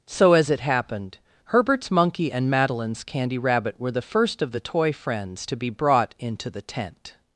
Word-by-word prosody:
So, 185 -3 +6
as 160 -3 +6
it 150 -3 +2
happened, 120 -7 -3 0.2
Herbert's 265 +2 +2
Monkey 170 -4 +2
and 125 +1 -1
Madeline's 125 -4 0
Candy 130 -3 -4
Rabbit 120 -3 0
were 125 0 -4
the 125 0 -2
first 220 - 0
of 145 -6 -2
the 120 - -5
toy 160 +1 0
friends 105 -9 -7
to - - -5
be 125 +1 -4
brought 120 -1 +2
into 115 -3 -7
the - - -11
tent. - - -10
130 Hz, 190 wpm, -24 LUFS, 120-160 Hz, 0.2 s, So